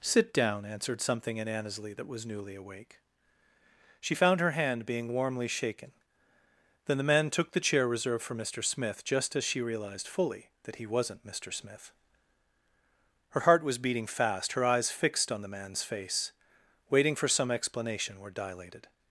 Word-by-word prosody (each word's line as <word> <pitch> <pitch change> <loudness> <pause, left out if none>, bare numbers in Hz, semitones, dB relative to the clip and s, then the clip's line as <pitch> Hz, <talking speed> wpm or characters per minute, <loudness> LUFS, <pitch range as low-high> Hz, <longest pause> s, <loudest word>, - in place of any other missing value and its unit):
"Sit 225 -2 +4
down," 105 -3 +2
answered 105 +3 -5
something 115 -3 -1
in 110 0 -5
Annesley 105 -1 -6
that - - -10
was 120 -5 -8
newly 100 -3 -9
awake. 100 +3 -16 1.0
She - - -1
found 180 0 +6
her 175 0 +4
hand 135 -7 0
being 120 0 -4
warmly 130 -1 -1
shaken. 110 -2 -4 0.9
Then 145 - +1
the 135 - -1
man 150 +1 +5
took 170 +2 0
the 180 - +1
chair 140 -7 +4
reserved 120 0 -1
for - - -6
Mister 110 -3 -5
Smith, - - -1
just 135 +2 0
as 140 - +1
she 130 - 0
realized 105 -5 -5
fully - - -2
that - - -11
he 115 - -10
wasn't 120 +2 -2
Mister - - -8
Smith. - - -9 1.4
Her - - -1
heart 170 -1 +8
was 135 -4 0
beating 120 -3 -2
fast, - - 0
her 125 - +1
eyes 125 -1 +4
fixed - - +2
on 105 - -4
the - - -10
man's 100 -1 -5
face, 95 -2 -2 0.6
waiting 145 +2 +5
for 145 - 0
some 130 -2 +4
explanation 115 -4 -2
were 100 +1 -14
dilated. 90 -2 -10
120 Hz, 175 wpm, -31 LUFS, 105-135 Hz, 1.4 s, heart